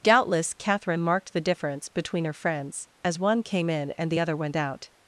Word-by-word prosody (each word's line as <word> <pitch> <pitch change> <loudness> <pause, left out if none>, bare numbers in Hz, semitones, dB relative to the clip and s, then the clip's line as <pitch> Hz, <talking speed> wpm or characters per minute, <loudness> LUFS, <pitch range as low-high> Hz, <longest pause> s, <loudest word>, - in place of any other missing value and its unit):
Doubtless 215 -8 +6
Catherine 195 -5 0
marked 175 +3 +1
the 175 - -1
difference 155 -4 -1
between 170 0 -2
her 155 - -3
friends, 145 -3 -3 0.2
as 175 -2 0
one 215 +4 +3
came 180 -6 0
in 145 -3 -1
and 165 0 -3
the 165 0 +2
other 165 -2 +1
went 150 -1 -4
out. 145 -4 -3
170 Hz, 200 wpm, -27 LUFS, 155-180 Hz, 0.2 s, Doubtless